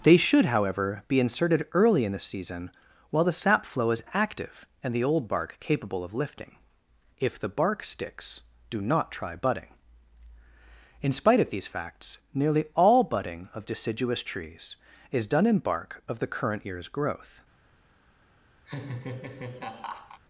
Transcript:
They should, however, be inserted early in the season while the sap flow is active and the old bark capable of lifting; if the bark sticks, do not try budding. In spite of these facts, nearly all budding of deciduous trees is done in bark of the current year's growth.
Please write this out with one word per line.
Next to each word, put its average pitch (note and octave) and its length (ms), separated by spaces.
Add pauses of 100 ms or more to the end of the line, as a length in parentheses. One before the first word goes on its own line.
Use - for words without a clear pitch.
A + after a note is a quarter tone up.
They E3 140
should, B3+ 300
however, G2+ 600
be C3+ 120
inserted D3 540
early F#3 320
in G2 60
the G2 80
season F2+ 520 (400)
while D#3 120
the F3 100
sap - 320
flow A#2 260
is A2+ 120 (100)
active - 520 (180)
and A#2+ 120
the A#2+ 80
old C#3 240
bark F2 320
capable G2 440
of F2+ 120
lifting; - 400 (640)
if - 180
the G#2+ 120
bark F3+ 340
sticks, - 580 (300)
do A2 100
not C3 300
try F2 240
budding. G#2 380 (1300)
In C#3 80
spite A3 280
of - 120
these G2+ 160
facts, - 500 (160)
nearly D3+ 320 (100)
all A3 280
budding F#2+ 500
of G#2 140
deciduous A#2 560
trees E2 520 (360)
is A2+ 160
done D3+ 180
in A3+ 140
bark F2+ 480
of A#2+ 100
the C3 80
current G#2+ 400
year's F2+ 220
growth. - 520 (3000)